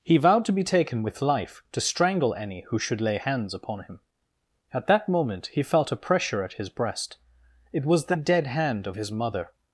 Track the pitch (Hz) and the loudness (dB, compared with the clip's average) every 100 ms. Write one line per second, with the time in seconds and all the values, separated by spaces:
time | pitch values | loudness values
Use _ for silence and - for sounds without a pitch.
0 | - 165 165 220 220 196 185 185 160 117 | 4 6 6 4 2 0 2 2 2 -2
1 | 107 - 139 135 87 - _ - - - | -4 -2 0 0 -4 -12 _ -4 -4 2
2 | 180 190 131 - 104 110 - 113 - 113 | 2 4 0 0 -8 -10 -4 -4 -2 -2
3 | 110 104 135 135 101 - - 110 - 87 | 0 0 -2 -2 -4 -8 -8 -10 -10 -18
4 | _ _ _ _ _ _ _ 131 - 208 | _ _ _ _ _ _ _ -6 2 2
5 | 208 175 135 95 - - 139 165 143 131 | 4 0 0 -4 -4 -4 2 2 2 -4
6 | - 180 - 107 92 - 98 - 113 - | 0 0 2 -2 -4 -6 -8 -4 -4 -4
7 | - - _ _ _ _ _ 160 139 170 | -10 -14 _ _ _ _ _ -4 2 0
8 | - 175 143 175 139 143 156 107 98 95 | 2 -2 2 2 2 -2 0 -2 -4 -6
9 | 104 107 117 98 85 _ _ | -6 -2 -2 -2 -6 _ _